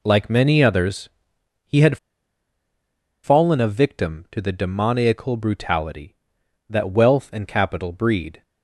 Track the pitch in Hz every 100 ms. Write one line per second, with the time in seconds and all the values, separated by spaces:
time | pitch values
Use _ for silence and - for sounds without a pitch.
0 | 104 104 - 117 139 151 127 92 90 -
1 | - _ _ _ _ _ _ 147 151 135
2 | _ _ _ _ _ _ _ _ _ _
3 | _ _ - 147 170 147 113 104 139 -
4 | 87 80 - - 98 92 92 98 110 123
5 | 120 110 - 120 110 104 - 85 78 76
6 | 73 _ _ _ _ _ _ 107 101 98
7 | 117 139 - 107 101 107 98 90 90 85
8 | 117 101 78 - _ _